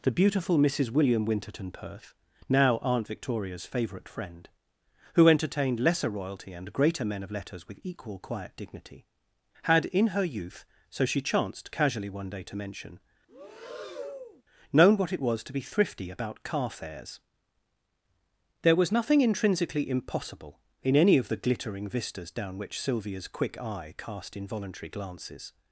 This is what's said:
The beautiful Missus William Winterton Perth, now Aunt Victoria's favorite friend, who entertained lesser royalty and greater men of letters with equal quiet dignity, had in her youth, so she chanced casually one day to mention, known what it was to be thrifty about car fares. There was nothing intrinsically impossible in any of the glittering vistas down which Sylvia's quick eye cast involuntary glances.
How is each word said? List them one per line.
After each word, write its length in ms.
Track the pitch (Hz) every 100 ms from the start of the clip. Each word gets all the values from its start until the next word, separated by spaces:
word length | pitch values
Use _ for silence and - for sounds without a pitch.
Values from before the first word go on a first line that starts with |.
The 80 | -
beautiful 460 | 120 196 196 170 165
Missus 320 | 143 - 120
William 360 | 131 135 117
Winterton 440 | 110 107 - - 95
Perth, 460 | - 87 92 - _ _ _ -
now 300 | 135 135 117
Aunt 240 | 131 123
Victoria's 640 | 107 107 - 117 95 90 -
favorite 420 | 127 110 92 -
friend, 400 | - 92 85 - _ _ _ _ _ -
who 160 | - 165
entertained 500 | 156 147 151 135 117
lesser 300 | 139 175 123
royalty 440 | 104 92 98 -
and 200 | 87 95
greater 320 | - 151 165
men 160 | 110 101
of 80 | 95
letters 380 | 104 - 92 -
with 100 | 101
equal 340 | 185 170 110 95
quiet 360 | - 110 95 -
dignity, 480 | 101 - - 135 _ _ _ _ _ _
had 220 | - 165
in 220 | 156 180 220
her 180 | 185
youth, 400 | 185 113 87 - - _ _
so 160 | -
she 160 | 131 139
chanced 500 | 135 202 101 - -
casually 380 | - 147 110 101
one 220 | 98 95
day 100 | 95
to 140 | 92
mention, 440 | 101 101 98 87 87 _ _ _ - - - - - - - 571 554 480 359 _ _ _
known 240 | 143 185 208
what 160 | 180
it 80 | -
was 240 | 127 113
to 80 | -
be 80 | 131
thrifty 500 | - - 202 - 90
about 320 | 90 110 -
car 260 | - 151 120
fares. 520 | - 80 73 58 - _ _ _ _ _ _ _ _ _ _ _ _ _ _
There 120 | 165
was 160 | 165 175
nothing 300 | 226 220 294
intrinsically 680 | 240 202 214 180 190 147 -
impossible 680 | 127 - - - - 76 - _ _
in 140 | 135 139
any 200 | 196 147
of 120 | 117
the 80 | 107
glittering 500 | 123 123 113 98 101
vistas 440 | 123 - - 87
down 280 | - 98 95
which 220 | 98 -
Sylvia's 480 | - 120 101 95 -
quick 280 | - 120 -
eye 380 | 120 98 78 -
cast 380 | - 101 -
involuntary 540 | 101 98 110 98 - 92
glances. 640 | 104 95 90 - 71 - _ _